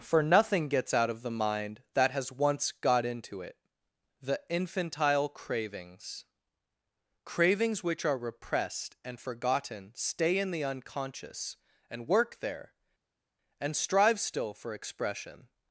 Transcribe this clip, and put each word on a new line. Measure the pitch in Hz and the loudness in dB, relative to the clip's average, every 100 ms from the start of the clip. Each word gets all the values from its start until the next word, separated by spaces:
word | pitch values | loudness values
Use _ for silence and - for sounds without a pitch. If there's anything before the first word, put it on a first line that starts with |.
For | - 160 | 4 2
nothing | 151 180 220 185 151 | 8 6 6 0 2
gets | 135 - | 0 2
out | 123 117 | 2 2
of | 117 | 0
the | 120 | -4
mind | 113 107 107 104 107 _ | 0 0 0 -4 -8 _
that | 139 131 | 2 2
has | 139 131 | 2 -6
once | 127 143 143 - | 0 0 2 -4
got | - 139 123 | 0 2 4
into | 123 120 - 98 | 2 -6 -8 -10
it; | 85 - _ _ _ _ _ _ | -10 -14 _ _ _ _ _ _
the | 131 139 - | -4 -4 -2
infantile | 170 185 196 175 151 147 143 143 | -2 -2 -2 -4 2 4 4 2
cravings | - - 120 107 95 90 92 - - - _ _ _ _ _ _ _ _ _ | -4 -4 -2 -2 -6 -12 -14 -14 -14 -16 _ _ _ _ _ _ _ _ _
cravings | - - 175 196 226 202 | -8 4 4 4 0 0
which | 175 165 | -2 0
are | 160 131 | 0 0
repressed | 120 - - 135 98 - - - | -4 -8 -2 -2 0 -6 -10 -12
and | 127 120 | -12 -8
forgotten | - 120 123 135 - 107 98 | -8 -2 0 0 0 -10 -12
stay | - - - 170 190 | -6 -6 0 2 2
in | 196 | 0
the | 170 | -2
unconscious, | 139 135 - 143 135 - 71 - - - _ _ _ | -2 -4 -6 -6 -6 -8 -12 -10 -10 -12 _ _ _
and | 120 120 | -10 2
work | 208 233 - | 2 2 -4
there, | 107 85 - _ _ _ _ _ _ _ _ _ | -6 -6 -12 _ _ _ _ _ _ _ _ _
and | 147 151 | -4 -4
strive | - 196 208 220 | 2 6 6 4
still | - 147 110 | -2 -4 -4
for | 101 120 | -6 -8
expression. | 107 - - 113 101 - 78 123 _ _ | -8 -10 -4 -4 -4 -10 -16 -20 _ _